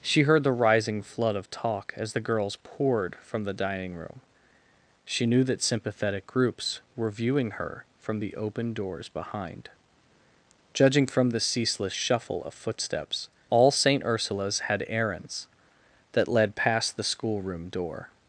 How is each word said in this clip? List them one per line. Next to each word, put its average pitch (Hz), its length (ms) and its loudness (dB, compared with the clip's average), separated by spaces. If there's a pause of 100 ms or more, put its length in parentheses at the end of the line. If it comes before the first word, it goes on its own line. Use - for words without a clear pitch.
She - 220 4
heard 156 200 6
the 135 80 4
rising 110 520 4
flood 113 320 0
of 95 160 -6
talk 107 440 -4
as 110 180 -6
the 120 100 -4
girls 107 420 -2
poured 120 520 -2 (140)
from 107 160 -4
the 98 80 -4
dining 95 440 -4
room. 85 240 -12 (840)
She - 220 -2
knew 123 180 6
that 127 180 0
sympathetic 101 640 -2
groups - 520 0 (160)
were 113 160 -2
viewing 117 400 0
her - 320 -8 (180)
from 107 200 -4
the 101 160 -6
open 113 380 -4
doors 98 400 -6
behind. - 560 -8 (1040)
Judging 135 340 6
from 127 240 2
the 113 100 -2
ceaseless 107 520 -2
shuffle - 520 -2
of - 80 -10
footsteps, - 760 -6 (200)
all 123 220 8
Saint 139 320 2
Ursula's 101 640 -2
had 101 220 0
errands 110 580 -4 (680)
that 110 180 2
led 110 260 4
past - 400 0
the 107 60 -6
schoolroom 95 680 -4
door. 82 380 -6 (200)